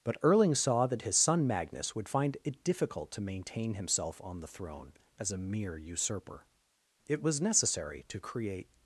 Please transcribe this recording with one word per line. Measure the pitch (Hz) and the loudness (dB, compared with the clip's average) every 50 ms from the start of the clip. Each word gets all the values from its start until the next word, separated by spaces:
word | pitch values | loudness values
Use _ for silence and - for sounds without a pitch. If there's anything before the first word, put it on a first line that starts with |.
| _ | _
But | 120 113 - - | -4 -2 2 4
Erling | 151 190 220 214 180 143 | 6 8 8 6 6 4
saw | - - 139 120 117 127 | 4 4 4 4 4 4
that | 127 127 - - | 4 2 -2 -2
his | 107 92 | 2 4
son | - - - 160 175 147 | 4 6 6 6 4 4
Magnus | 127 107 90 82 - - 67 78 - - | 4 2 0 -2 -4 -6 -8 -8 -4 -4
would | 113 104 - | -6 -6 0
find | - 135 143 143 135 - _ | 0 2 2 2 0 -2 _
it | 147 131 _ _ | -6 -6 _ _
difficult | 175 180 - 156 135 - 90 78 - | -2 0 0 0 -2 -2 -8 -8 -8
to | - - | -6 -6
maintain | 101 98 95 92 92 - - 113 113 113 104 | -4 -4 -4 -6 -8 -6 -6 -4 -4 -4 -4
himself | 98 95 85 - - 87 82 80 - - | -4 -2 -2 0 0 0 -4 -6 -8 -10
on | 92 90 87 | -10 -8 -8
the | 78 | -10
throne | - - - 95 82 73 71 67 71 - - _ _ _ - | -12 -10 -10 -10 -10 -10 -12 -12 -16 -18 -20 _ _ _ -6
as | 107 101 | -4 -4
a | 101 | -2
mere | 92 92 92 104 110 104 92 82 | -2 -4 -2 -2 -2 -4 -4 -6
usurper. | 78 78 82 87 - - - 110 92 - - - - - _ _ _ _ _ _ _ _ _ _ _ _ | -8 -10 -8 -4 -4 -2 -2 -2 -4 -6 -10 -16 -16 -18 _ _ _ _ _ _ _ _ _ _ _ _
It | - 147 175 | -4 -4 0
was | 214 160 156 143 | 0 0 0 2
necessary | 170 214 123 - - - - 92 78 73 73 65 - | 0 4 4 4 4 4 0 -2 -4 -6 -8 -12 -12
to | _ - 101 | _ -10 -10
create | - - - 127 113 101 95 92 - _ _ _ _ | -8 -6 -6 -4 -4 -4 -4 -6 -8 _ _ _ _